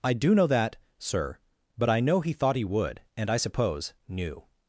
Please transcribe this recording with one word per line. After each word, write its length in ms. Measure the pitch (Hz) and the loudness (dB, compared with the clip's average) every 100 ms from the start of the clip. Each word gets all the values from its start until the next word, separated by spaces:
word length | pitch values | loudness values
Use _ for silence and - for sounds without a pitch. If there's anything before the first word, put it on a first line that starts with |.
"I 100 | 131 | -2
do 200 | 120 143 | 0 4
know 140 | 208 170 | 4 4
that, 300 | 127 110 - _ _ | 2 0 -6 _ _
sir, 400 | - 92 69 - _ _ _ - | -4 -4 -4 -8 _ _ _ -2
but 120 | 117 | 2
I 100 | 113 | 2
know 220 | 127 185 | 2 2
he 120 | 165 | 0
thought 220 | - 135 | 0 0
he 80 | 131 | 0
would. 380 | 101 104 80 - _ | -2 -2 -2 -6 _
And 140 | - 107 | -6 -2
I 80 | 117 | -2
suppose 580 | 107 - 110 76 - _ - | -2 0 -2 -2 -8 _ -10
knew." 360 | 92 87 - _ _ | -6 -6 -8 _ _